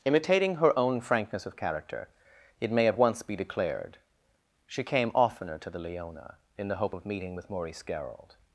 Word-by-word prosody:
Imitating 185 +7 +5
her 160 -4 +6
own 125 0 +3
frankness 120 -3 0
of - - -10
character, - - -5 0.5
it 115 - -2
may 115 -1 +5
at 110 - +4
once 120 -1 +4
be 105 - -7
declared. 95 - -4 0.7
She - - -4
came 120 -5 +2
oftener 95 -10 +2
to - - -11
the 90 - -9
Leona, 85 -1 -10 0.2
in 100 -1 -5
the 100 - -2
hope 100 -2 -1
of 95 -2 -10
meeting 95 -3 -6
with 90 +2 -12
Maurice 85 -4 -6
Gerald. - - -9
110 Hz, 185 wpm, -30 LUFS, 90-125 Hz, 0.7 s, her